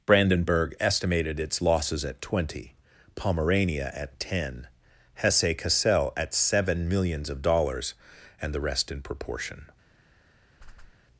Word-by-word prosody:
Brandenburg 85 Hz, -6 st, +4 dB
estimated 80 Hz, -4 st, +1 dB
its 80 Hz, +2 st, -2 dB
losses 80 Hz, -3 st, +1 dB
at 70 Hz, -3 st, -8 dB
twenty, -, -, -4 dB, 0.4 s
Pomerania 85 Hz, -5 st, 0 dB
at 70 Hz, -3 st, -10 dB
ten, 70 Hz, -10 st, -5 dB, 0.5 s
Hesse -, -, +4 dB
Cassel -, -, +3 dB
at -, -, -4 dB
seven 85 Hz, -4 st, +2 dB
millions 85 Hz, -6 st, -1 dB
of 70 Hz, -1 st, -8 dB
dollars, 85 Hz, 0 st, +1 dB, 0.5 s
and 75 Hz, 0 st, -5 dB
the 75 Hz, -, -3 dB
rest 70 Hz, -3 st, -1 dB
in 70 Hz, -, -8 dB
proportion. -, -, -9 dB
80 Hz, 115 wpm, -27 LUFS, 75-90 Hz, 0.5 s, Brandenburg